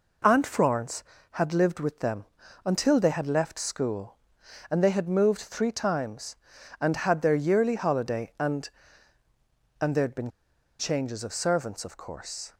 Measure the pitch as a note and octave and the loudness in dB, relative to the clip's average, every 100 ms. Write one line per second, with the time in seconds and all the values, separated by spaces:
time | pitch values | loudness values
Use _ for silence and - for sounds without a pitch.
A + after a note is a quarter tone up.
0 | _ _ G#3 B3+ C#4 - D3+ A#2 A#2+ - | _ _ 4 4 2 2 2 2 -4 -12
1 | _ - _ - D#3 E3+ F3+ F3 D3+ _ | _ -20 _ -4 0 4 2 2 -6 _
2 | A#2+ G#2+ - _ - - F#3 F#3 - C#4+ | -4 -4 -10 _ -20 -8 -2 0 4 4
3 | F3 E3+ C#3+ D3 D#3 - - - B2+ G#2 | 4 0 0 0 0 -6 -10 -4 -4 -4
4 | G2+ _ _ _ - - - E3 F#3+ G3 | -10 _ _ _ -20 -20 -4 2 4 2
5 | F3 F#3+ G#3 G3+ - - A3+ - G#3 D#3+ | 0 2 2 2 -8 -4 -2 0 -2 -2
6 | A#2+ G#2+ - - _ - - - D#3 D#3 | -4 -8 -16 -16 _ -20 -20 -4 -2 0
7 | F#3+ E3 D#3 D3+ D3 G3+ A3+ A#3 F3 C#3 | 0 2 4 2 4 2 2 0 0 0
8 | A#2+ A#2 A2+ - D3 C#3+ - _ _ - | 0 -4 -6 -4 -2 -2 -6 _ _ -20
9 | _ _ _ _ _ _ _ _ D3+ D3 | _ _ _ _ _ _ _ _ 0 2
10 | C3+ B2+ A#2+ _ _ _ _ _ - D3 | 0 -2 -8 _ _ _ _ _ -4 -2
11 | C3 A2+ A2+ - F3 F3 A#2+ G2 F#2 - | -2 -6 -8 -4 0 0 -2 -10 -14 -14
12 | - D2+ - - - | -14 -14 -12 -14 -14